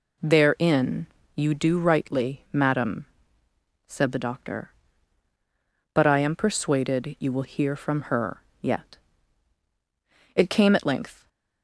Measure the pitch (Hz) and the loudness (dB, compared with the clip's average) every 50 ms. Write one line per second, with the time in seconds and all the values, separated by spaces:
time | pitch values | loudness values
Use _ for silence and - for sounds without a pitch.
0 | _ _ _ _ - 156 160 156 147 147 - - 170 170 151 135 127 135 - 160 | _ _ _ _ 0 4 4 6 6 4 4 2 2 2 2 2 0 -2 -4 -6
1 | 165 _ _ _ _ _ _ - 147 151 151 147 - 160 170 180 170 170 160 151 | -8 _ _ _ _ _ _ -2 -2 -2 -2 0 0 0 0 2 2 2 2 2
2 | - - 143 135 120 131 139 - _ _ - 147 139 131 131 131 120 110 87 - | 0 -2 -4 -2 -2 -4 -6 -10 _ _ -2 0 2 2 2 0 -2 -4 -6 -8
3 | 151 _ _ _ _ _ _ _ _ _ _ _ _ _ _ _ _ _ - - | -12 _ _ _ _ _ _ _ _ _ _ _ _ _ _ _ _ _ -2 -2
4 | 147 127 131 127 127 120 123 - _ - - 107 - - _ _ _ _ _ _ | -2 -2 -2 -4 -6 -6 -8 -8 _ -10 -10 -10 -10 -14 _ _ _ _ _ _
5 | _ _ _ _ _ _ _ _ _ _ _ _ _ _ _ _ _ _ _ 156 | _ _ _ _ _ _ _ _ _ _ _ _ _ _ _ _ _ _ _ 2
6 | 151 151 143 139 143 147 160 - - 214 - - - - 143 135 131 135 135 127 | 4 4 4 2 2 -2 -2 -2 -2 -2 -2 -4 -2 0 0 0 0 -2 -2 -4
7 | 123 143 147 _ - 135 123 131 131 - - - 147 139 143 - - - 147 147 | -4 -8 -10 _ -6 -4 -4 -4 -6 -6 -4 -4 -4 -4 -4 -6 -6 -4 -4 -4
8 | 127 - 143 117 113 95 - - _ _ _ _ - 131 110 - - _ - _ | -2 -2 -2 -2 -2 -4 -8 -12 _ _ _ _ -4 -4 -4 -4 -6 _ -20 _
9 | _ _ _ _ _ _ _ _ _ _ _ _ _ _ _ _ _ _ _ _ | _ _ _ _ _ _ _ _ _ _ _ _ _ _ _ _ _ _ _ _
10 | _ _ _ _ _ _ _ - - 185 - - 208 202 202 - - 147 131 - | _ _ _ _ _ _ _ 0 0 2 2 4 4 4 4 4 2 0 -2 -2
11 | - - - - _ _ _ _ _ _ _ _ | -6 -12 -18 -20 _ _ _ _ _ _ _ _